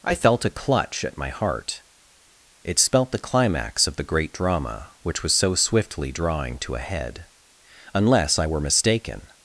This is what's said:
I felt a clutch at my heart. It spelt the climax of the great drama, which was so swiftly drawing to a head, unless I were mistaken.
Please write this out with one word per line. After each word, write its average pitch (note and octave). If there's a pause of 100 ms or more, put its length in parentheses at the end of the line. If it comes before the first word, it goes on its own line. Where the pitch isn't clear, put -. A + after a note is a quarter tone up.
I F3+
felt A#2+
a G#2
clutch -
at -
my C2+
heart. - (800)
It F2+
spelt -
the -
climax F#2
of D2+
the -
great D#2+
drama, D2 (100)
which -
was D#2+
so F#2
swiftly E2
drawing C#2
to -
a A#1
head, C#2+ (680)
unless G2+
I D#2+
were D#2
mistaken. D2 (140)